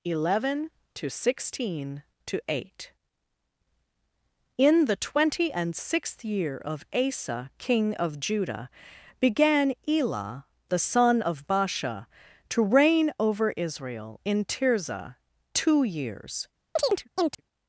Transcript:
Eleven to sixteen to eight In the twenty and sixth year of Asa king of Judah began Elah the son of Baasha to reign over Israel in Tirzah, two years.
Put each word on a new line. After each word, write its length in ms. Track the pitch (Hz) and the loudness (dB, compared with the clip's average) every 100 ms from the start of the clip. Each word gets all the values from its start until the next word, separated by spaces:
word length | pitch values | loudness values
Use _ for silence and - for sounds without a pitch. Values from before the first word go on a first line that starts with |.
Eleven 680 | 175 165 160 208 262 285 320 _ _ | -2 0 2 2 0 -2 -6 _ _
to 160 | - 143 | -8 -8
sixteen 880 | - 233 269 - - 233 160 139 143 - _ | -2 -2 -2 -8 -6 -4 -4 -6 -10 -14 _
to 160 | - 185 - | -6 -6 -2
eight 420 | 139 190 - - _ _ _ _ _ _ _ _ _ _ _ _ _ _ _ _ - | -6 -6 -18 -20 _ _ _ _ _ _ _ _ _ _ _ _ _ _ _ _ 2
In 280 | 277 330 | 6 6
the 100 | 269 | 4
twenty 560 | 202 - 294 311 - 330 | 0 -2 0 0 0 -2
and 260 | 175 170 165 | 0 -4 -4
sixth 480 | - 339 - - | -4 -4 -4 -10
year 320 | 220 202 156 135 | -4 -2 -2 -4
of 300 | - 156 - | -6 -8 -4
Asa 560 | 247 262 - - 120 135 _ | -2 -2 -2 -6 -6 -8 _
king 360 | - 240 214 - | -2 0 0 -2
of 220 | 170 147 | -4 -4
Judah 520 | 139 214 165 107 127 - - - - _ | -4 -2 -2 -6 -10 -16 -20 -20 -20 _
began 540 | 254 214 302 294 277 254 - | 0 4 4 4 2 -2 0
Elah 600 | 311 247 113 101 127 - _ _ | 0 0 -2 -6 -10 -14 _ _
the 80 | 180 | -2
son 420 | - 247 240 240 | 2 4 4 4
of 300 | 170 147 - | 0 -4 -2
Baasha 580 | 196 190 - 135 104 - - - _ _ | 0 0 -2 -6 -6 -12 -20 -20 _ _
to 140 | - | 0
reign 480 | 202 262 302 330 311 - | 4 6 6 4 2 0
over 320 | 214 208 220 - | 0 2 -2 -2
Israel 640 | 170 151 131 113 107 113 202 | -6 -6 -8 -8 -10 -8 -2
in 180 | 208 | 0
Tirzah, 720 | 202 - 262 226 151 98 82 - _ _ _ | -2 0 0 0 -2 -8 -8 -16 _ _ _
two 280 | - 320 302 | 0 4 4
years. 640 | 247 160 127 98 - - - _ _ 622 554 403 - - 349 - _ _ | 2 -2 -4 -6 -10 -10 -12 _ _ -2 0 0 -2 -2 -2 -2 _ _